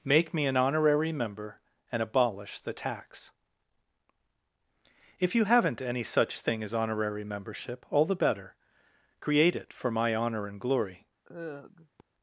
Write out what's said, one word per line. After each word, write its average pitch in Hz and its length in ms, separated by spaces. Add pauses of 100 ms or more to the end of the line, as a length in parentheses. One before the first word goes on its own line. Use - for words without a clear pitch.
Make 147 300
me 151 140
an 131 100
honorary 151 540
member 107 480 (320)
and 117 100
abolish 110 580
the 113 140
tax. - 580 (1900)
If 180 160
you 226 80
haven't 190 380
any 123 220
such - 360
thing 110 240
as 104 100
honorary 107 500
membership, 104 680
all 156 140
the 185 100
better 107 400 (640)
create 151 360
it - 160
for - 200
my 113 240
honor 113 320
and 101 120
glory.' 110 460 (1160)